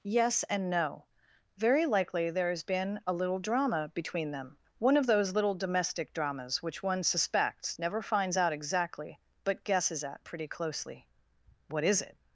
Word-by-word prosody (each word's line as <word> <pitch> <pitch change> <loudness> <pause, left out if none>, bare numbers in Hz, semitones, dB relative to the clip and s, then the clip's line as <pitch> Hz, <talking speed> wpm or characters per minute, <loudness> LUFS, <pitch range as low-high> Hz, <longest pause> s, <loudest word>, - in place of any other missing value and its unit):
"Yes 235 +3 +3
and 195 -2 0
no. 170 -5 -1 0.5
Very 255 +10 +4
likely 180 - +1
there 180 +1 0
has 175 -2 -3
been 190 +2 -2
a 185 - +1
little 185 +1 -1
drama 220 - 0
between 160 -1 -4
them, 135 0 -9 0.2
one 260 +5 +6
of 290 - +4
those 205 -5 +3
little 205 -1 +3
domestic 180 -3 -1
dramas 140 -5 -2
which 165 -3 -6
one 185 -1 -1
suspects, 175 0 +2
never 170 +7 -2
finds 195 -4 0
out 180 -2 +4
exactly, 150 +1 -3 0.2
but 195 -1 -1
guesses 180 -6 +1
at 140 0 -9
pretty 160 -2 -8
closely." 160 - -6 0.6
"What 150 0 -3
is 200 +3 +5
it?" - - -14
180 Hz, 165 wpm, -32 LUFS, 160-200 Hz, 0.6 s, one